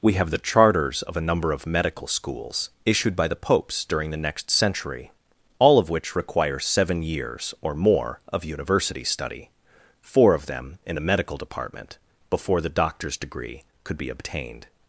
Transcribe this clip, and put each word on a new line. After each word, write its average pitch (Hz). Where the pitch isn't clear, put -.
We 107
have 92
the -
charters 98
of -
a 82
number 82
of 71
medical 82
schools -
issued 107
by 85
the 78
Popes -
during 78
the 76
next 76
century, -
all 139
of 82
which -
require 78
seven 87
years 67
or 76
more 76
of 87
university 78
study, -
four 117
of 73
them 65
in 85
the 78
medical 90
department, -
before 90
the 80
doctor's 80
degree 60
could 85
be 73
obtained. 60